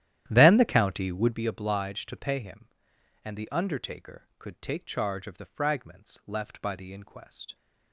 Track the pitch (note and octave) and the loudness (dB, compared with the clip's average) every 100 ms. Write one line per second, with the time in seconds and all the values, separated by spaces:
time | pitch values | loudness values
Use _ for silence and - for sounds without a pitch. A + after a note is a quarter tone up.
0 | _ _ - A2 D3+ G#3+ A#3+ B2+ G2 - | _ _ 2 10 10 10 6 4 2 0
1 | F#2+ F2+ A#2 A#2 A2+ G2+ G#2 G2+ G2 G2+ | -4 2 0 2 -4 -2 -2 -2 -2 -8
2 | - - - C#3 G2+ - - _ _ _ | -10 -6 -4 -4 -6 -16 -20 _ _ _
3 | _ _ A2 G#2 G#2+ D3 G3 - - F2 | _ _ -10 -8 -4 -4 -2 -4 -6 -12
4 | - - _ _ G#2 - - D#3+ - - | -12 -18 _ _ -14 -10 -8 -8 -6 -4
5 | G#2 G2 G2 - G2+ - D3 C#3+ - - | -2 -4 -10 -14 -18 -4 -2 -2 -6 -20
6 | - - - G#2+ G#2+ - G#2 F#2+ F#2 G2 | -16 -16 -8 -6 -6 -6 -6 -6 -10 -12
7 | G2+ - - - - - _ _ _ | -14 -18 -14 -12 -12 -18 _ _ _